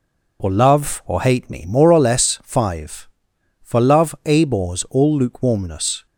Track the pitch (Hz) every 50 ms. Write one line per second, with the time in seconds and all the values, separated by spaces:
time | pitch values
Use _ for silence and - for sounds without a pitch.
0 | _ _ _ _ _ _ _ _ - 98 95 101 123 135 143 151 143 - - -
1 | _ - 87 87 - 131 127 123 - - - 62 78 87 107 135 156 170 170 165
2 | 135 117 120 - - - - - - - - 131 113 98 87 80 76 76 - -
3 | - - _ _ _ _ _ _ _ _ _ _ _ - - 117 120 131 147 156
4 | 165 156 - _ _ 160 151 156 165 143 123 98 90 87 90 92 - - - 131
5 | 143 151 151 143 127 123 _ - - 127 117 101 95 85 78 71 - - - -
6 | _ _ _